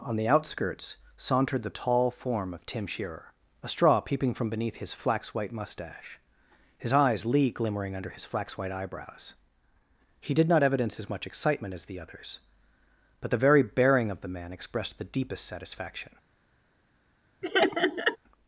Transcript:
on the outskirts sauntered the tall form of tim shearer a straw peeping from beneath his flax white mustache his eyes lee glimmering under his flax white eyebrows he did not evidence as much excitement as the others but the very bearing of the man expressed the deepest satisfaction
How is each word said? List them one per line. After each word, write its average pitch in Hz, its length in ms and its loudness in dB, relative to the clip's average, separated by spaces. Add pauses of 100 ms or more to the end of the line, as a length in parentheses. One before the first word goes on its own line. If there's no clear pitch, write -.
on 123 120 -2
the 110 120 2
outskirts - 680 0 (200)
sauntered 131 460 0
the 110 80 -6
tall 123 400 2
form 104 460 -4
of - 100 -16
tim 104 220 -4
shearer 87 460 -8 (280)
a 123 80 -8
straw 139 320 6
peeping 131 320 0
from 113 160 -2
beneath 113 280 -2
his - 180 -8
flax - 400 -2
white 107 160 -2
mustache 101 680 -10 (560)
his 120 160 -4
eyes 127 320 4
lee 127 280 4
glimmering 101 440 -2
under 92 140 -6
his - 160 -8
flax - 320 -6
white 95 140 -4
eyebrows 95 640 -8 (840)
he - 140 -4
did 160 160 4
not 160 140 6
evidence 131 360 2
as 107 80 -10
much 101 200 -6
excitement 107 480 -2
as 87 120 -10
the 90 140 -10
others - 400 -12 (800)
but 123 140 0
the 123 60 2
very 139 260 8
bearing 123 480 4
of 90 80 -6
the 98 80 -10
man 87 240 -8
expressed - 480 -8
the 101 40 -6
deepest 98 400 -4
satisfaction - 680 -10 (2250)